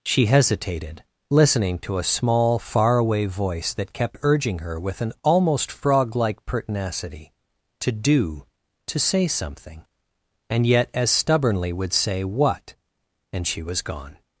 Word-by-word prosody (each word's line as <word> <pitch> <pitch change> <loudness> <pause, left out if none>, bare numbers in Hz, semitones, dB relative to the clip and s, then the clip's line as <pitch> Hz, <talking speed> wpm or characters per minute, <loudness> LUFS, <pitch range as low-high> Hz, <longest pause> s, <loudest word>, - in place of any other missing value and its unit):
She 130 - +3
hesitated, 100 - +1 0.3
listening 130 - +4
to 95 +1 -6
a 90 - -3
small 115 +2 +2
far 120 +2 +2
away 110 -3 +1
voice 95 -4 -4
that 100 -1 -7
kept 120 -3 -4
urging 145 - +1
her 80 0 -8
with 95 +4 -7
an 115 -1 -4
almost 160 -2 +2
frog 135 -5 +1
like 115 -4 -2
pertinacity 100 -9 -6 0.5
to - - -1
do, 105 - 0 0.4
to - - -3
say 185 +5 +3
something, 80 - -6 0.6
and 115 +1 +1
yet 120 0 +4
as 125 -2 +1
stubbornly 115 - +2
would 90 +1 -5
say 95 -3 +1
what; 130 +10 -1 0.6
and 90 -3 -4
she - - -2
was 85 +1 -3
gone. - - -11
110 Hz, 145 wpm, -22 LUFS, 90-125 Hz, 0.6 s, listening